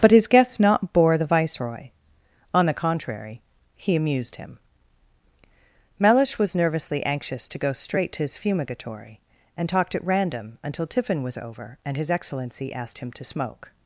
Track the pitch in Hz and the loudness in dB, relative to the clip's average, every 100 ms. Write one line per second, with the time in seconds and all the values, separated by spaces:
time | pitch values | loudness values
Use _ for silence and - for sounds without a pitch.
0 | 220 220 208 247 247 - 208 214 185 175 | 10 8 8 6 6 4 4 2 2 4
1 | 165 160 156 165 160 - 120 117 131 _ | 4 4 2 2 2 -2 -6 -8 -16 _
2 | _ _ _ _ _ 175 170 - 165 165 | _ _ _ _ _ 2 2 0 -2 -2
3 | - 107 107 131 _ _ _ _ - 160 | -6 -10 -12 -16 _ _ _ _ 0 0
4 | 156 135 123 - 156 - _ _ _ _ | 2 0 -2 -6 -16 -18 _ _ _ _
5 | _ _ _ _ _ _ _ _ _ _ | _ _ _ _ _ _ _ _ _ _
6 | 202 247 277 - 208 180 170 160 - 147 | 4 4 2 0 -2 2 0 0 -4 -4
7 | - 143 - 131 - 143 143 135 - 196 | -2 -4 -6 -8 -6 -4 -4 -4 -4 -2
8 | 185 - 147 - 208 165 - 123 120 107 | -4 -4 -6 -4 -2 -2 -4 -8 -10 -12
9 | 110 110 _ _ _ - 170 185 180 185 | -16 -20 _ _ _ -6 -2 0 0 -4
10 | 180 190 185 117 107 117 143 143 165 - | 0 0 0 -4 -10 -10 -8 -6 -2 -4
11 | 233 165 127 123 117 113 110 123 143 139 | -2 -4 -4 -6 -10 -12 -16 -12 -8 -4
12 | 156 175 - 135 123 - 135 127 120 - | -2 -2 -2 -6 -8 -8 -8 -6 -8 -8
13 | 123 - - - 127 - - _ | -8 -6 -6 -4 -6 -8 -20 _